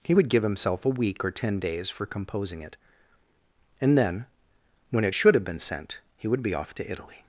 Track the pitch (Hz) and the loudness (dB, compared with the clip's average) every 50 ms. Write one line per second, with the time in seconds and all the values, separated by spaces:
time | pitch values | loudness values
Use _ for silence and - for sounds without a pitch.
0 | _ - 170 202 170 117 123 117 107 107 101 - - 98 90 90 - 135 131 123 | _ 4 4 4 4 6 4 2 4 2 -2 0 0 0 -2 0 0 -2 0 2
1 | 120 101 92 - - 95 90 - - 110 101 98 90 87 82 85 92 - - - | 0 -2 0 -2 -4 -4 -4 -2 -2 -2 -2 -2 -2 -4 -4 -4 -6 -8 -8 -8
2 | 101 - - 101 98 - - 104 98 90 87 80 78 78 - _ _ _ _ _ | -10 -8 -6 -8 -8 -6 -4 -6 -6 -6 -8 -12 -12 -14 -18 _ _ _ _ _
3 | _ _ _ _ _ _ _ _ _ _ _ _ _ _ _ _ 131 135 147 139 | _ _ _ _ _ _ _ _ _ _ _ _ _ _ _ _ 2 4 4 4
4 | 117 90 87 104 127 _ _ _ _ _ _ _ _ _ _ _ _ _ - 113 | 4 2 -2 -6 -10 _ _ _ _ _ _ _ _ _ _ _ _ _ 0 0
5 | 107 95 92 - - 214 185 117 92 90 87 - - - 90 73 78 - - - | 2 2 0 6 6 6 6 6 0 -2 -8 -6 -6 -6 -6 -8 -8 -12 -16 -18
6 | _ _ _ _ - 110 117 135 120 104 87 73 78 - - - - - 92 - | _ _ _ _ -2 -2 -2 0 0 -2 -4 -4 -6 -8 -10 -12 -8 -8 -8 -10
7 | - - - - _ | -12 -18 -20 -20 _